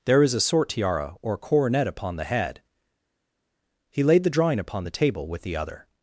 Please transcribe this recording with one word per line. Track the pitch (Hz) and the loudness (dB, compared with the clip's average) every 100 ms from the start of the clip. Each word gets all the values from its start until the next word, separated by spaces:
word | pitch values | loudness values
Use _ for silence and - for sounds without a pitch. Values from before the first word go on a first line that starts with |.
"There | - 135 | 4 4
is | 143 | 4
a | 120 | 2
sort | - 165 147 | 0 0 0
tiara, | - 98 82 73 - | -2 -2 -2 -4 -8
or | 113 101 | -6 -6
coronet | - 151 131 131 113 | 0 2 4 0 -2
upon | - 92 | -4 -8
the | 85 | -6
head." | 78 120 85 - _ _ _ _ _ _ _ _ _ _ _ _ _ | -4 -2 -4 -8 _ _ _ _ _ _ _ _ _ _ _ _ _
He | - | 0
laid | 139 175 | 4 4
the | 180 | 4
drawing | 151 165 120 | 2 0 0
upon | 92 101 | -4 -6
the | 87 - | -8 0
table | 147 87 78 | 0 0 -8
with | 85 | -8
the | 95 80 | -4 -4
other. | 76 - _ _ | -6 -10 _ _